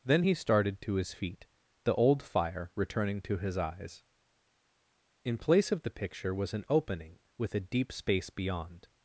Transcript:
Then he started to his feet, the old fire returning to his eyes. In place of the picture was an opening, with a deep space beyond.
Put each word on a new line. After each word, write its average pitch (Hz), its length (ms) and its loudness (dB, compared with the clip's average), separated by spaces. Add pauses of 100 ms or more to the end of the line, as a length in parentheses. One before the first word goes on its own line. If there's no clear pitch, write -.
Then 151 200 4
he 185 120 4
started 101 480 2
to 104 120 -2
his 95 200 0
feet, - 340 -8 (380)
the 95 100 2
old 131 280 4
fire 87 540 -2
returning 101 460 -2
to 98 160 -4
his 92 180 -4
eyes. 87 480 -6 (1200)
In 120 140 -2
place 180 340 4
of 175 100 -2
the 113 80 -4
picture - 440 -6
was 98 200 -2
an 104 140 -6
opening, 90 520 -2 (180)
with 113 160 -4
a 107 60 0
deep 123 320 -2
space - 380 0
beyond. 87 580 -6 (160)